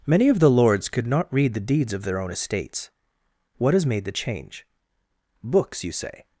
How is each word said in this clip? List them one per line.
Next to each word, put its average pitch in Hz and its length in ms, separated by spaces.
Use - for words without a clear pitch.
Many 208 240
of 233 100
the 156 100
lords 120 400
could 120 160
not 139 260
read 135 220
the 107 60
deeds 101 340
of 98 100
their 95 160
own 92 120
estates. - 580
What 131 160
has 185 120
made 104 200
the 98 60
change? - 540
"Books," 147 400
you 87 80
say. - 340